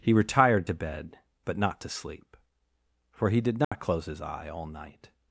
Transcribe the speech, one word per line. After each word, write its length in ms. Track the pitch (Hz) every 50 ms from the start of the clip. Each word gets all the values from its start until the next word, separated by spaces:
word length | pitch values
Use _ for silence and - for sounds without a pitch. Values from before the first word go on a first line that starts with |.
He 120 | - 117 113
retired 540 | 110 104 - - 139 131 127 113 101 85
to 80 | - 87
bed, 460 | 80 82 78 78 78 82 - - - _ _ _ _ _
but 100 | - 85
not 240 | 98 101 95 78 _
to 80 | - -
sleep, 480 | - - - 78 76 76 _ _ - _ _ _ _ _ _ _ _ _ _ _ _ _ _ _
for 200 | _ - 123 101
he 100 | 107 120
did 180 | 113 123 113 117
not 220 | 147 - - -
close 240 | - - 87 82 80
his 160 | 80 76 76
eye 280 | 76 76 76 78 80 76
all 180 | 80 82 80
night. 420 | 78 78 76 76 76 - _ - - _ _ _ _